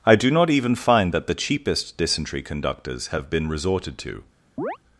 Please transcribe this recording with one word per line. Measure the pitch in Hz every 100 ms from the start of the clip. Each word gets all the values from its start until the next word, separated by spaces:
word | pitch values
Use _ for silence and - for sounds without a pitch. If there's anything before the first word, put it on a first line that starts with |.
I | 110
do | 110 127
not | 160 170
even | 143 120
find | 120 - 117 90
that | 82 -
the |
cheapest | 85 - 147 - 85 - -
dysentery | 82 - 76 69
conductors | 69 73 73 - 69 62 -
have | 80 69
been | 82 78
resorted | 78 90 92 - 67
to. | - 50 - _ _ - 311 403 _